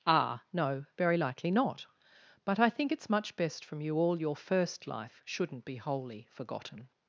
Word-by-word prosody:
Ah, 165 -1 +5
no, 140 -5 0
very 170 -1 +5
likely 160 +2 0
not. 255 +7 +2 0.6
But 195 +1 +1
I 235 0 +9
think 290 +6 0
it's 305 -7 -3
much 210 0 +1
best 170 -3 -2
from 150 -1 -8
you, 155 0 -1
all 170 +1 +4
your 150 -2 -1
first 180 +1 0
life 110 +2 -8
shouldn't 140 - -4
be 130 -2 -8
wholly 125 -5 -5
forgotten." 125 +4 -10
165 Hz, 180 wpm, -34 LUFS, 135-185 Hz, 0.6 s, I